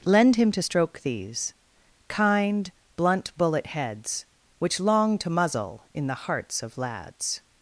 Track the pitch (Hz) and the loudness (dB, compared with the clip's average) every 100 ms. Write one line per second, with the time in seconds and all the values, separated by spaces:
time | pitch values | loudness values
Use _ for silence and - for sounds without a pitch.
0 | 185 208 247 233 226 190 - 180 165 - | 6 6 6 6 2 2 0 0 0 -2
1 | 143 113 95 117 - _ _ _ _ _ | -6 -6 -8 -10 -10 _ _ _ _ _
2 | _ - 208 202 202 208 190 _ _ - | _ 0 2 2 2 -2 -4 _ _ 0
3 | 175 190 - - 170 156 - 156 127 107 | 2 2 -4 -2 0 0 -4 -6 -6 -6
4 | - - - _ _ _ 175 - 196 214 | -8 -10 -12 _ _ _ -4 0 2 4
5 | 214 208 180 170 170 120 98 - _ - | 2 0 0 0 0 0 -6 -10 _ -6
6 | 135 127 - 143 - - 113 131 123 107 | -4 -4 -4 -6 -4 -8 -8 -6 -6 -8
7 | 82 _ - - _ _ | -14 _ -8 -8 _ _